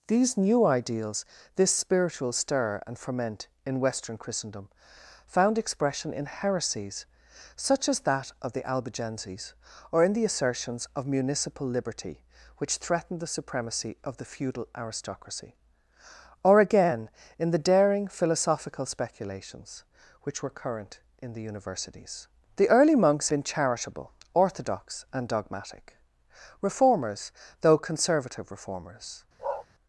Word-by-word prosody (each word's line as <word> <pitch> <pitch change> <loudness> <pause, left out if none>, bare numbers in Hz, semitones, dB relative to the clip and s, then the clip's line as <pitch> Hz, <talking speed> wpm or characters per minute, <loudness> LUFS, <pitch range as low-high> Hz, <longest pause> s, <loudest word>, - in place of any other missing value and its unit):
These 250 +3 +3
new 215 +3 +5
ideals, 115 - 0 0.3
this 190 -1 +5
spiritual 175 -9 +1
stir 115 -6 0
and 120 +1 -11
ferment 120 -5 -6 0.2
in 130 -1 -3
western 125 -4 -1
Christendom, 105 -4 -8 0.6
found 200 +5 +3
expression 150 -7 -2
in 145 +1 -6
heresies, 150 - -3 0.5
such 270 +1 +1
as 275 -4 +2
that 135 0 -1
of 130 -4 -7
the 130 - -6
Albigenses, 115 -6 -6 0.4
or 165 +1 +5
in 190 +4 +4
the 230 0 0
assertions 125 - -1
of 140 -2 -5
municipal 140 0 -1
liberty 120 - -6 0.3
which - - -1
threatened 175 0 -3
the 170 - -5
supremacy 115 -7 -5
of 140 -5 -9
the - - -11
feudal 130 -5 -7
aristocracy, 115 - -9 0.9
or 200 +3 +10
again, 175 - +4 0.3
in 165 +1 0
the 175 -3 +1
daring 200 +2 +5
philosophical 165 -6 0
speculations 105 -7 -9 0.4
which 145 +1 -6
were 135 -2 -7
current 110 -6 -9 0.2
in 120 -3 -13
the 115 - -10
Universities. 105 -4 -9 0.3
The 200 - +5
early 285 +8 +9
monks 150 - +5
been 145 -2 0
charitable, 130 -6 -2 0.2
orthodox, - - 0
and 130 -2 -4
dogmatic: 110 -4 -7 0.6
reformers, 200 - +2 0.3
though 155 -1 +8
Conservative 155 - -1
reformers. 95 -3 -12
135 Hz, 120 wpm, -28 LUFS, 115-180 Hz, 0.9 s, or